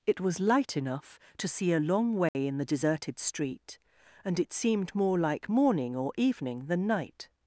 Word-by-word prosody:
It 420 - +3
was 185 -2 -1
light 235 - +3
enough 135 0 -5 0.2
to - - -2
see 180 0 0
a 165 - +3
long 200 +9 +2
way 155 -7 +1
in 140 0 -3
the 140 - -2
deserted 155 +2 -1
street 140 -5 -4 0.5
and 180 -2 -2
it 175 - -1
seemed 215 -6 0
more 190 -2 +2
like 155 +4 -1
morning 200 - +3
or 130 +2 -2
evening 135 - -1
than 175 +4 0
night. 210 - -3
175 Hz, 185 wpm, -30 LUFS, 145-205 Hz, 0.5 s, It